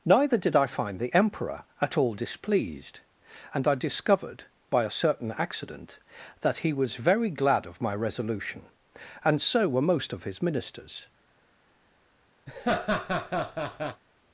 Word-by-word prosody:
Neither 235 - +6
did 180 -5 0
I 140 - +7
find 100 -6 -4
the 125 +5 -4
emperor 200 +4 +2 0.2
at - - 0
all 120 -4 +3
displeased; 120 - -3 0.5
and 135 - -1
I 145 -1 +5
discovered, 125 - 0 0.3
by - - +4
a - - -3
certain - - 0
accident, - - -6 0.4
that - - +1
he 160 -2 0
was 130 -3 -1
very 205 - +3
glad 140 - +2
of 85 0 -15
my 115 -4 -2
resolution, 110 0 -4 0.6
and 150 -2 +4
so 220 - +4
were 130 0 +2
most 170 -1 +2
of - - -8
his 95 -3 -8
ministers. 165 -8 -4
140 Hz, 130 wpm, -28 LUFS, 115-180 Hz, 0.6 s, I